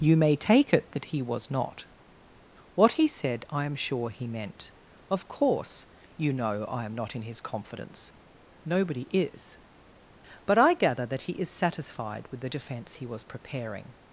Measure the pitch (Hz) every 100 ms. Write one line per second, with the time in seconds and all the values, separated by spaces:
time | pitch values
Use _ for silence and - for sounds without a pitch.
0 | 151 160 156 147 - 240 285 - - -
1 | - 151 120 120 - 135 131 - - -
2 | - - - - - - - - 226 -
3 | 311 - 139 117 - 147 143 143 - 131
4 | 117 - 120 113 101 - - - - -
5 | - 190 - - 285 - - - - -
6 | - - 151 131 113 104 107 123 110 113
7 | 110 120 110 113 - 110 - - - -
8 | - - - - - - 156 180 180 127
9 | 131 190 170 - - - - - - -
10 | - - - - - 202 285 349 170 127
11 | 120 135 - - 165 - 175 160 - -
12 | 110 110 - 123 127 143 - 123 - -
13 | 123 110 - - - 135 113 98 - -
14 | -